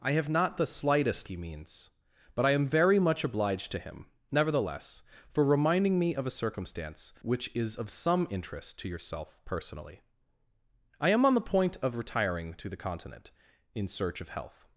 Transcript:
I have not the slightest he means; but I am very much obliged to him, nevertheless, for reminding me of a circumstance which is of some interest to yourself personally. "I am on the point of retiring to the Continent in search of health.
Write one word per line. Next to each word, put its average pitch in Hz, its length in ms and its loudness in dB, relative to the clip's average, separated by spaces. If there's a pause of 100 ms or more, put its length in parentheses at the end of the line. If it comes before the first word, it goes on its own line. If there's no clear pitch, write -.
I 135 100 2
have 151 160 2
not 165 280 2
the 165 80 4
slightest 139 640 2
he 92 120 -8
means; 80 540 -10 (460)
but 123 100 2
I 139 60 6
am 143 160 4
very 175 320 6
much 160 240 2
obliged 104 480 0
to 90 80 -4
him, - 320 -14 (180)
nevertheless, 135 720 0 (260)
for 151 160 2
reminding 165 540 4
me 170 160 2
of 131 140 -2
a - 120 -4
circumstance 87 760 -6 (100)
which 120 320 -2
is 113 220 -2
of 110 120 -8
some 175 400 0
interest 87 480 -8
to - 100 -8
yourself - 560 -8
personally. 78 580 -8 (1000)
"I 165 100 2
am 240 160 6
on 262 80 6
the 233 160 0
point 185 280 2
of 123 180 -2
retiring 90 580 -2
to - 160 -8
the - 140 -10
Continent - 480 -8 (420)
in 101 140 -2
search - 340 -4
of 82 80 -10
health. - 360 -10 (100)